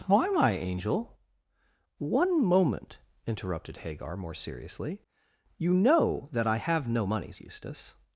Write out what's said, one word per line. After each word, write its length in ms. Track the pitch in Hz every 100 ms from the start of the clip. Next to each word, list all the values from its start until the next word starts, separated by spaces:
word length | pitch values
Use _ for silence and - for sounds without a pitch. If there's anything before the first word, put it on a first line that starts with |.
| -
Why, 220 | 202 381
my 220 | 381 131
angel" 680 | 90 92 90 95 170 240 - _ _ _ _ _ _ _ _
One 460 | 147 269 370 339
moment," 560 | 196 185 170 90 - - _ _ -
interrupted 500 | 107 95 82 - 87
Hagar 400 | 82 76 69 92
more 160 | 87
seriously. 720 | 76 - 62 60 - 120 202 _ _ _ _ _ _
You 160 | 170
know 540 | 185 214 330 101 71 -
that 160 | 120 110
I 100 | 113
have 300 | - 165 120
no 180 | 117
moneys, 340 | 98 107 - -
Eustace. 560 | - - - 151 - - _